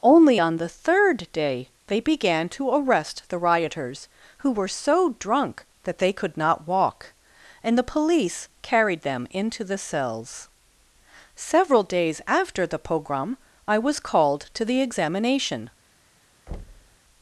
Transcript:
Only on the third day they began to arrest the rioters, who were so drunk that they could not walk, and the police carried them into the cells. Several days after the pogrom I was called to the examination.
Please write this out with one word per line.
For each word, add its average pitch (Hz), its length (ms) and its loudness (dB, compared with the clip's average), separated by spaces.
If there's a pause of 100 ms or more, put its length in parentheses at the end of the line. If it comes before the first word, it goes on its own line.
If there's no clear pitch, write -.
Only 277 380 8
on 165 180 2
the 165 120 -4
third 349 600 0
day 135 380 -4 (180)
they 202 120 0
began 180 500 0
to 269 200 -4
arrest 247 580 0
the 180 100 -6
rioters, 165 680 -2 (320)
who 277 120 0
were 202 160 -2
so 311 520 0
drunk 208 460 -2 (180)
that 180 140 -6
they 190 160 2
could 160 240 -6
not 156 300 0
walk, 180 460 -2 (500)
and 233 140 2
the 247 60 2
police 302 640 0 (140)
carried 208 400 0
them 127 300 -4
into 214 320 -4
the 190 140 -6
cells. 120 680 -6 (880)
Several 285 480 2
days 170 440 -2
after 277 380 0
the 156 140 -6
pogrom 151 580 -4 (300)
I 214 100 2
was 285 220 -2
called 147 540 0
to 226 100 -6
the 247 180 0
examination. 196 880 -2 (1500)